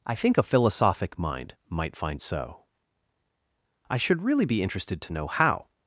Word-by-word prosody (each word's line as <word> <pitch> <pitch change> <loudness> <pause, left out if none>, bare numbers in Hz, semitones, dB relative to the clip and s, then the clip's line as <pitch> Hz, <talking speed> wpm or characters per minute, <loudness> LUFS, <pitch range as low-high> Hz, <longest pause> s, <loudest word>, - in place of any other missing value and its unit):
"I 120 - -3
think 240 - +2
a - - +6
philosophic 120 -7 +2
mind 75 -7 -6
might 80 -1 -4
find 75 -3 -6
so." - - -5 1.2
"I 130 - 0
should 170 +8 +2
really 265 +1 +3
be 115 -6 0
interested 95 - -4
to 85 - -9
know 75 -2 -5
how!" - - +2
105 Hz, 165 wpm, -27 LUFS, -, 1.2 s, a